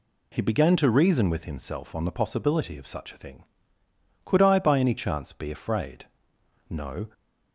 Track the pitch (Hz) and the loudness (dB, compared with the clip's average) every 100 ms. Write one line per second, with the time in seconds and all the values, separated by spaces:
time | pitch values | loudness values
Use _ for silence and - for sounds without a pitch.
0 | _ _ _ - 107 110 156 180 135 113 | _ _ _ -2 0 4 4 4 4 6
1 | 185 147 95 80 - 69 - 73 69 82 | 4 4 2 0 -4 -10 -8 -8 -8 -4
2 | 85 - 110 117 143 165 - 73 - 76 | -4 -2 -4 0 -2 -2 -4 -10 -10 -10
3 | - - 71 65 _ _ _ _ _ _ | -12 -16 -16 -18 _ _ _ _ _ _
4 | _ _ - 185 196 196 160 139 131 110 | _ _ -2 4 4 4 4 2 2 0
5 | - 76 67 - 76 73 - 107 71 - | -2 -4 -6 -10 -8 -8 -4 -4 -4 -12
6 | - _ _ _ _ _ _ 78 71 71 | -20 _ _ _ _ _ _ -8 -6 -8
7 | 107 _ _ _ _ | -10 _ _ _ _